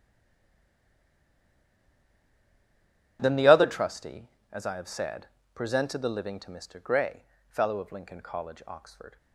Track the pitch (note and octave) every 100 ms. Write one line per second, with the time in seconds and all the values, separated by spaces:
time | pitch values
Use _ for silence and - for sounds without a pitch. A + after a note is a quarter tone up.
0 | _ _ _ _ _ _ _ _ _ _
1 | _ _ _ _ _ _ _ _ _ _
2 | _ _ _ _ _ _ _ _ _ _
3 | _ - C3 C3+ C3+ D#3 A#2 - G2 -
4 | - - A#2 _ _ G#2 G2+ F#2 F2 -
5 | E2 G#1+ - _ _ - A#2 C3 C#3 C#3+
6 | B2+ G#2+ G2 G2 - F2+ - F2+ - C3
7 | A#2+ - - _ _ - G#2+ G#2 F2+ G2
8 | F2+ F2 - F2 E2 D#2+ - E2 - -
9 | - - _